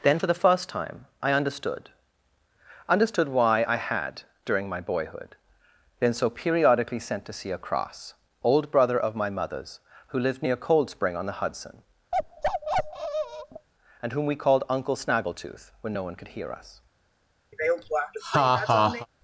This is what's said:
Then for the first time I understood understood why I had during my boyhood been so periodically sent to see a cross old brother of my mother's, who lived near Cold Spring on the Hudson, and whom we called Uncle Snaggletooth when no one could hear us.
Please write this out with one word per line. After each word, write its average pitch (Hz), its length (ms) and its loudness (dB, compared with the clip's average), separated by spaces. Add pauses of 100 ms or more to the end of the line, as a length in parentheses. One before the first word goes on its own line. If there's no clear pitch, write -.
Then 147 140 6
for 165 120 -2
the 170 80 2
first 180 340 4
time - 380 -8 (140)
I 139 120 0
understood - 580 -2 (1000)
understood 190 400 4
why 113 380 4
I 117 100 0
had 82 440 -4 (240)
during 98 240 0
my 90 100 -4
boyhood 87 560 -4 (640)
been 120 140 2
so 117 160 0
periodically 127 720 2
sent 104 260 -6
to 107 80 -12
see - 160 -10
a 90 80 -4
cross - 560 -6 (300)
old 139 280 2
brother 123 280 4
of 110 160 -2
my 104 140 -2
mother's, 82 500 -6 (300)
who 131 100 -2
lived 131 220 0
near 127 140 0
Cold 151 340 2
Spring 90 280 -2
on 90 80 -4
the 98 160 -6
Hudson, - 380 -6 (2250)
and 117 100 -6
whom 147 140 -4
we 147 80 -2
called 135 340 2
Uncle 131 280 0
Snaggletooth 101 760 -4 (120)
when 107 120 -6
no 101 120 -4
one 87 120 -8
could - 120 -18
hear 73 240 -10
us. - 280 -16 (2500)